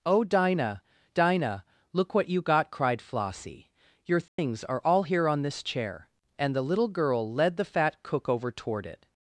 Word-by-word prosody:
"Oh, 195 Hz, +7 st, +5 dB
Dinah! 185 Hz, -, +2 dB, 0.3 s
Dinah! 170 Hz, -, +2 dB, 0.3 s
Look 185 Hz, +3 st, 0 dB
what 195 Hz, -3 st, +4 dB
you 180 Hz, 0 st, 0 dB
got!" 155 Hz, -2 st, +3 dB
cried 125 Hz, -5 st, 0 dB
Flossie. 95 Hz, -4 st, -7 dB, 0.3 s
"Your 175 Hz, 0 st, +2 dB
things 160 Hz, -, -5 dB
are 130 Hz, 0 st, -3 dB
all 180 Hz, +4 st, +5 dB
here 180 Hz, -4 st, +1 dB
on 150 Hz, -1 st, +2 dB
this 145 Hz, -1 st, -4 dB
chair," 110 Hz, -, -5 dB, 0.3 s
and 140 Hz, -1 st, 0 dB
the 135 Hz, -, +1 dB
little 185 Hz, -, +1 dB
girl 140 Hz, -, 0 dB
led 160 Hz, +9 st, +2 dB
the 205 Hz, -, 0 dB
fat 155 Hz, -4 st, 0 dB
cook 150 Hz, -4 st, -4 dB
over 125 Hz, +1 st, 0 dB
toward 110 Hz, -3 st, -6 dB
it. -, -, -16 dB
155 Hz, 180 wpm, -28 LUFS, 125-180 Hz, 0.3 s, Oh